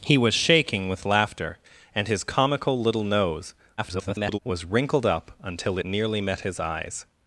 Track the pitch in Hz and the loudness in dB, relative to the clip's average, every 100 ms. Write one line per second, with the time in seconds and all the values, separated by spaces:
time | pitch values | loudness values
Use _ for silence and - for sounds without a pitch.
0 | - 143 117 - - 165 - 101 95 92 | 4 4 6 2 4 4 4 -4 -2 -4
1 | 98 104 104 - 80 80 _ - _ 107 | 2 2 2 -2 -8 -8 _ -20 _ -4
2 | 104 101 - - 135 143 - 127 113 110 | -2 -2 0 2 2 2 0 0 0 0
3 | 104 104 92 78 87 _ _ - 107 90 | 0 2 2 -2 -10 _ _ -10 -6 -6
4 | 104 104 104 104 123 87 87 110 139 147 | -4 -2 -2 -2 -4 -6 0 0 2 2
5 | 110 82 - - 98 87 110 92 90 101 | 2 0 -4 -14 -10 -6 -4 -2 -2 -2
6 | 110 107 98 95 101 90 80 80 - - | -2 -2 -2 -4 -6 -4 -6 -4 -8 -12
7 | - _ | -16 _